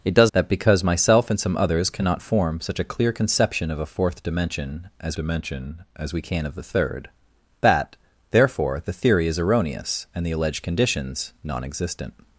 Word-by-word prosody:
It - - -1
does 115 -1 +8
that - - +2
because 100 -1 +4
myself 95 +7 +5
and 105 -2 0
some 90 - -1
others 90 -1 +2
cannot 95 -4 -2
form 85 -7 -1
such - - -6
a - - -1
clear 120 0 0
conception 110 -6 +1
of 75 - -5
a 75 - -3
fourth 90 +3 -3
dimension 85 -1 -5
as 80 -2 -6
dimension 80 -1 -6
as 75 +2 -8
we 85 - -3
can 80 0 -4
of 70 - -7
the - - -10
third, - - -3 0.5
that, - - +4 0.3
therefore, - - +3
the - - -5
theory 80 - +3
is 80 +1 -2
erroneous 90 -3 0
and 85 -1 -4
the 80 - -3
alleged 80 -2 -2
conditions 85 - -1
non 70 -5 -6
existent. 85 +6 -7
85 Hz, 185 wpm, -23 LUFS, 80-95 Hz, 0.5 s, does